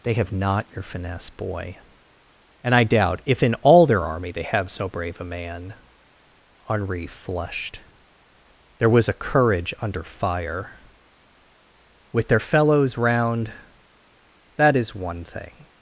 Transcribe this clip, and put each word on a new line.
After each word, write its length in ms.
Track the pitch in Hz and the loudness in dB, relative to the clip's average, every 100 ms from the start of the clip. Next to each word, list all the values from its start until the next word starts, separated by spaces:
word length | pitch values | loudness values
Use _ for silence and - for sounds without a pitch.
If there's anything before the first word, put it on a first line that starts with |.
"They 100 | 120 | -2
have 180 | 117 101 | -2 -2
not 360 | 95 98 98 - | -2 -2 -2 -4
your 100 | - | -12
finesse, 460 | - 87 87 87 - | -10 -10 -8 -6 -8
boy. 480 | - 98 85 90 92 - _ _ _ _ _ _ _ | -6 -8 -8 -10 -14 -20 _ _ _ _ _ _ _
And 120 | 123 | 2
I 80 | 123 | 4
doubt 380 | 113 113 92 90 | 6 4 2 -2
if, 160 | - 127 | -2 0
in 140 | 127 | 0
all 300 | 113 139 175 | 4 8 8
their 200 | 156 104 | 8 4
army, 260 | 80 82 90 | 0 -4 -6
they 120 | 85 | -8
have 260 | 82 107 92 | -2 -2 -2
so 180 | - 98 | -4 -4
brave 340 | - 85 82 | -6 -8 -8
a 40 | |
man." 500 | 87 87 85 87 92 98 _ _ _ _ _ _ _ _ - | -10 -8 -8 -10 -12 -16 _ _ _ _ _ _ _ _ -6
Henri 380 | 107 95 87 82 | -4 -2 -6 -8
flushed. 760 | - - 87 85 - - - - _ _ _ _ _ _ _ _ _ | -10 -8 -6 -6 -8 -10 -14 -20 _ _ _ _ _ _ _ _ _
"There 120 | 117 | 4
was 180 | 117 110 | 4 4
a 60 | |
courage 600 | - - 139 123 90 85 - | -2 0 2 4 2 -4 -8
under 240 | 107 90 | -8 -8
fire, 760 | - - 95 87 80 85 - - - _ _ _ _ _ _ _ _ _ _ _ _ | -10 -6 -4 -4 -6 -8 -10 -18 -20 _ _ _ _ _ _ _ _ _ _ _ _
with 160 | 117 - | -4 2
their 120 | 110 | 0
fellows 600 | - 156 151 147 135 120 | 2 2 4 4 2 0
round 540 | 117 117 117 117 110 - - _ _ _ _ _ _ _ _ - | 0 2 0 -2 -6 -10 -20 _ _ _ _ _ _ _ _ 2
that 180 | 151 135 | 4 4
is 180 | 113 | -2
one 300 | 101 90 85 | -6 -8 -8
thing. 440 | 82 - - - - _ | -10 -14 -14 -20 -20 _